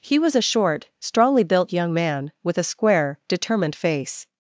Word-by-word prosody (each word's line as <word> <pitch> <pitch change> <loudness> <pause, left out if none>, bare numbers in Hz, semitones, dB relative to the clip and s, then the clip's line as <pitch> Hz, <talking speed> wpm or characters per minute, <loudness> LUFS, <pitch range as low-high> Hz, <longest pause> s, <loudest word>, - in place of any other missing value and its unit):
He 285 - +1
was 315 -2 +1
a 250 - +4
short, 195 -8 0
strongly 240 +1 +3
built 180 -3 +1
young 175 -1 -1
man, 150 -4 -2
with 175 0 -3
a 180 - +1
square, 165 - +1
determined 180 -4 -1
face. 150 -7 -4
180 Hz, 175 wpm, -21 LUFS, 160-225 Hz, -, a